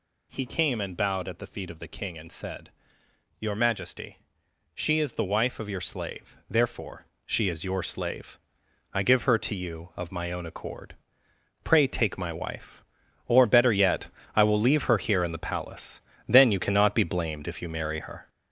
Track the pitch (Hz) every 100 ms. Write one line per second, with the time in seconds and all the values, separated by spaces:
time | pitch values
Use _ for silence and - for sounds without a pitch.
0 | _ _ _ - 127 - 160 117 98 87
1 | 101 95 92 87 95 - 90 82 82 -
2 | 98 82 82 - 98 78 - _ _ _
3 | _ _ _ _ 107 104 117 104 87 -
4 | - - _ _ _ _ _ - - 156
5 | 147 - 95 104 123 - 104 95 - 95
6 | 85 - - - _ 110 120 - 73 -
7 | _ _ - - 101 82 92 92 - -
8 | 87 57 - - _ _ _ _ _ 98
9 | 101 127 - 113 - 98 90 82 82 -
10 | 87 90 87 90 85 - 87 - - -
11 | _ _ _ _ _ _ - 160 139 -
12 | 104 - 87 82 85 82 - - _ _
13 | _ _ - 120 120 120 123 98 95 82
14 | - - - - 107 104 117 151 - 107
15 | - 95 87 82 - 85 82 - - -
16 | _ _ - 120 131 98 - 101 104 113
17 | 90 90 82 76 73 - 85 80 78 78
18 | - 82 - _ _